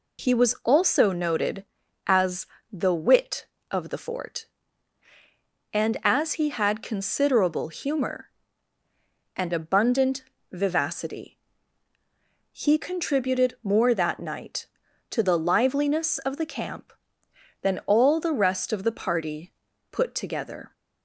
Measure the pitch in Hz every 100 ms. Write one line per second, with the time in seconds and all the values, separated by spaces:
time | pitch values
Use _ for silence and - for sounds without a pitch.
0 | _ - - 240 240 - - 294 370 -
1 | 208 175 175 165 139 - - _ _ _
2 | - 185 185 180 - - _ 170 185 170
3 | 170 269 - - - _ _ 185 160 -
4 | - - - - - _ _ _ _ _
5 | _ - _ _ _ _ _ 208 220 214
6 | 202 247 320 - 302 285 208 214 - 202
7 | 196 - 285 254 180 156 135 - 269 320
8 | 175 - - _ _ _ _ _ _ _
9 | _ _ _ - 180 170 160 196 233 254
10 | 262 262 _ _ _ 175 190 170 143 -
11 | 160 139 87 _ _ _ _ _ _ _
12 | _ _ _ _ _ - - 302 - 359
13 | - 277 254 254 254 - 202 208 247 208
14 | 175 - 165 143 - - - _ _ _
15 | _ - 185 170 160 190 254 277 294 302
16 | - - 269 277 320 - 165 160 _ _
17 | _ _ _ _ _ _ 196 190 - 214
18 | 269 320 330 269 185 190 - 202 208 220
19 | - 170 156 151 175 _ _ _ _ -
20 | 170 - 165 156 - - - _ _ _